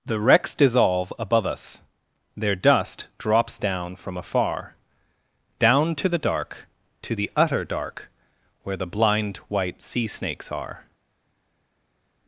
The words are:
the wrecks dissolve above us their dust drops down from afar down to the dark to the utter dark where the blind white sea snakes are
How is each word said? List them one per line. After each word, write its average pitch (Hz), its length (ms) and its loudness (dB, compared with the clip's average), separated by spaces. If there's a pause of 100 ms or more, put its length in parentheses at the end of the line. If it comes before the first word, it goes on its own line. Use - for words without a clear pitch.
the 113 160 -2
wrecks 123 360 4
dissolve 107 640 4
above 107 260 2
us - 380 -6 (520)
their 104 200 0
dust 107 520 2 (100)
drops 110 400 0
down 92 400 -4
from 92 200 -8
afar 90 600 -4 (800)
down 147 380 4
to - 100 -4
the 170 120 0
dark 80 500 -4 (320)
to - 160 -4
the 101 180 -2
utter 147 300 0
dark 78 440 -6 (540)
where 95 140 -6
the 90 100 -4
blind 107 520 0 (100)
white 92 320 -2
sea 120 260 -2
snakes - 460 -6
are 71 360 -10 (1400)